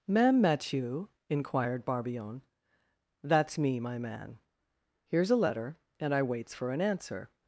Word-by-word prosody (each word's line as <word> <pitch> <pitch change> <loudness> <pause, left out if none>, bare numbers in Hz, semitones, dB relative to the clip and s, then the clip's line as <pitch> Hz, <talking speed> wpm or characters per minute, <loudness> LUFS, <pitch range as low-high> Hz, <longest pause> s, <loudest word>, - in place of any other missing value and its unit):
"Ma'am 245 +6 +6
Mathieu?" 145 - +1 0.2
inquired 130 -4 -1
Barbillon. 120 -2 -4 0.8
"That's 155 +2 +3
me, 135 -5 +1
my 120 +1 -5
man." 115 -2 -9 0.7
"Here's 175 +6 +2
a - - +8
letter, 130 - 0 0.2
and 145 -2 0
I 140 - +3
waits 120 -3 -4
for 125 0 -4
an 135 - -2
answer." 200 -3 -3
135 Hz, 135 wpm, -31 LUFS, 120-165 Hz, 0.8 s, a